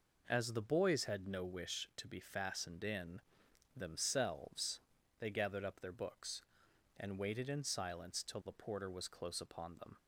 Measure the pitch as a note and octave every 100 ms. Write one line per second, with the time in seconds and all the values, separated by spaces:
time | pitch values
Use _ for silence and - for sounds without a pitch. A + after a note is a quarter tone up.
0 | _ _ - A#2+ A#2+ A#2 G#2+ D#3 F#3+ D3
1 | - G2+ F#2+ F#2+ F2+ F#2 E2+ - - -
2 | - F#2 - G2 F#2+ - - F2 G2+ G#2
3 | E2+ F2+ - - - - _ B2+ F2+ D#2+
4 | - C#3 A2 D2 - - - - _ _
5 | _ _ A2 G#2 G2+ G2 G2 - F#2 F2
6 | G2 - - - - - - - _ -
7 | G2+ G2 G2+ A2 B2+ C#3+ C#3 - F2+ F2
8 | F2 - - G#2+ F#2+ - - G2+ F#2+ F2+
9 | F2 - F2 - E2+ - E2+ E2+ - G2+